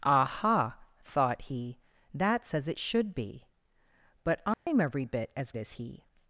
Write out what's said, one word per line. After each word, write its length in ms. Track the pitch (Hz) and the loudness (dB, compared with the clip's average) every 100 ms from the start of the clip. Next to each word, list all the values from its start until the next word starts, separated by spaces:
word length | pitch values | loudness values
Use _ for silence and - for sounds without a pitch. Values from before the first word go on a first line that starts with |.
"Aha!" 720 | 143 135 135 - 220 214 117 - - _ | 6 4 4 0 2 2 0 -6 -20 _
thought 400 | - 147 127 120 | -4 2 2 0
he, 340 | - 127 120 123 _ _ _ | -6 -6 -6 -12 _ _ _
"that's 400 | 147 196 233 - | -2 0 0 -2
as 140 | 156 143 | -2 -2
it 120 | - | -6
should 340 | - 233 214 | 0 0 0
be! 320 | 175 104 - _ _ _ _ _ _ _ _ | -4 -8 -10 _ _ _ _ _ _ _ _
But 180 | 165 165 | -2 0
I'm 360 | - 220 - 285 | 0 -2 2 2
every 240 | 147 143 | 2 0
bit 260 | 131 123 - | -2 -4 -4
as 160 | - 131 117 | -6 -8 -8
as 160 | 107 | -10
he!" 340 | - 117 - _ _ | -12 -12 -14 _ _